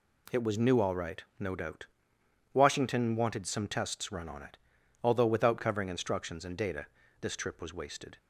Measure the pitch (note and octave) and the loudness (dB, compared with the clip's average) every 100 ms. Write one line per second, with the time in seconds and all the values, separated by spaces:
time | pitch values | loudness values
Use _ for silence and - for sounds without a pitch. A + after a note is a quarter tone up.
0 | _ _ - B2+ A2 G#2 A#2+ B2 G2 F2+ | _ _ -4 -2 0 2 4 6 4 0
1 | E2+ F#2+ - _ G2 F#2 E2 - - _ | -4 -10 -16 _ -4 -4 -6 -8 -18 _
2 | _ _ _ _ _ C3 C#3 D3 B2+ B2 | _ _ _ _ _ 6 6 6 0 2
3 | A#2 A2+ A#2 G#2 F2+ - G2+ - G2+ - | 2 2 0 0 -4 -4 -2 -2 -4 -6
4 | - F2+ D#2+ D2 C#2+ - _ _ _ _ | -8 -8 -8 -12 -14 -20 _ _ _ _
5 | A#2+ A#2 A#2 A2+ A#2+ A#2 A2+ G#2 F#2+ F2 | 2 4 4 6 4 4 0 0 -4 -6
6 | - G2 - E2 F2+ F2+ G#2 D2 D2 _ | -2 -4 -4 -10 -8 -4 -4 -4 -10 _
7 | _ _ G#2 - F#2+ - E2 E2+ D2 - | _ _ -8 -6 -8 -8 -10 -10 -10 -12
8 | - - | -14 -16